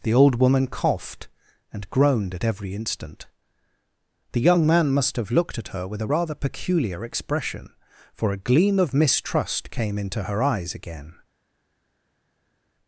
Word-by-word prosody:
The 110 Hz, -, 0 dB
old 135 Hz, 0 st, +7 dB
woman 130 Hz, +2 st, +4 dB
coughed -, -, -3 dB, 0.4 s
and 100 Hz, -2 st, -10 dB
groaned 130 Hz, -9 st, +2 dB
at 90 Hz, -, -8 dB
every 100 Hz, -4 st, -3 dB
instant. 110 Hz, +2 st, -6 dB, 1.0 s
The 120 Hz, -, -1 dB
young 175 Hz, +2 st, +5 dB
man 160 Hz, -2 st, +4 dB
must 135 Hz, 0 st, +2 dB
have 115 Hz, -2 st, -4 dB
looked 170 Hz, -1 st, +1 dB
at 110 Hz, -, -9 dB
her 90 Hz, -1 st, -6 dB
with 105 Hz, +2 st, -7 dB
a 110 Hz, -, -3 dB
rather 155 Hz, +4 st, -1 dB
peculiar 140 Hz, -, -2 dB
expression, 115 Hz, -, -4 dB, 0.4 s
for 110 Hz, -3 st, -2 dB
a 100 Hz, -1 st, -6 dB
gleam 185 Hz, -, +4 dB
of 170 Hz, -8 st, +1 dB
mistrust 150 Hz, -2 st, +1 dB
came 105 Hz, -3 st, -3 dB
into 100 Hz, 0 st, -4 dB
her 105 Hz, +5 st, -2 dB
eyes 100 Hz, -11 st, -1 dB
again. 80 Hz, -1 st, -13 dB
120 Hz, 150 wpm, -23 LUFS, 100-140 Hz, 1.0 s, old